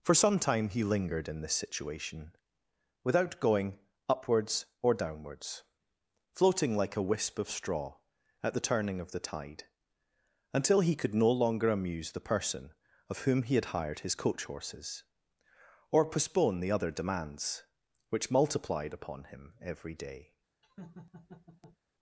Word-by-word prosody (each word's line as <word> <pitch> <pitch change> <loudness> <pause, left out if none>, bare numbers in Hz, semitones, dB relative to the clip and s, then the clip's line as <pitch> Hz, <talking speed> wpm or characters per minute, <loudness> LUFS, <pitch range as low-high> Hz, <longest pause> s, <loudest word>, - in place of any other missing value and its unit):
For 175 - +5
some 200 +3 +8
time 110 -8 +2
he 115 +3 -1
lingered 90 -7 -1
in 75 +1 -7
this 80 0 -2
situation, 80 +1 -4 0.7
without 175 +7 +2
going 100 -2 +2 0.3
upwards 115 -5 +2 0.2
or 120 -1 +5
downwards, 75 -2 -7 0.7
floating 185 - +4
like 100 -2 0
a 105 - 0
wisp 95 - 0
of - - -2
straw - - -4 0.4
at - - -2
the - - 0
turning 100 -6 0
of 85 - -13
the - - -5
tide, 75 0 -8 0.9
until 200 +9 +6
he 170 -4 +3
could 105 - -2
no 110 +1 +6
longer 115 -2 +3
amuse 85 -7 -1
the - - -8
person 65 +2 -2 0.4
of - - -6
whom 130 0 +4
he 130 +2 0
had 110 - +1
hired 75 -3 -4
his - - -1
coach - - -1
horses, 70 0 -8 0.9
or 155 0 +6
postpone 155 - +2
the 95 +3 -1
other 85 -6 0
demands, 80 -3 -4 0.4
which - - -2
multiplied - - +1
upon - - -11
him 70 +2 -19
every 80 0 -9
day. 70 -3 -13
105 Hz, 140 wpm, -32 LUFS, 80-125 Hz, 0.9 s, some